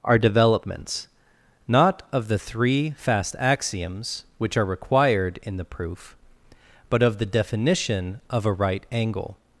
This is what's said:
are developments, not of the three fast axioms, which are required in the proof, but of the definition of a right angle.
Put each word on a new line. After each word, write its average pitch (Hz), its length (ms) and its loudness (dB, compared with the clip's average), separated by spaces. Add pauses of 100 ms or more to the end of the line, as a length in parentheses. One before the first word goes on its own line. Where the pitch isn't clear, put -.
are 120 140 4
developments, 110 880 2 (600)
not 156 440 4
of 120 160 -2
the 107 120 0
three 135 520 0
fast 110 480 -2
axioms, 107 840 -4 (140)
which 110 200 -2
are 110 80 2
required 95 760 0
in 98 140 -6
the 90 80 -6
proof, - 500 -10 (720)
but 120 140 2
of 110 160 2
the 113 60 0
definition 107 920 0 (120)
of 113 160 -2
a 107 80 2
right 98 380 -2
angle. 110 460 -4 (240)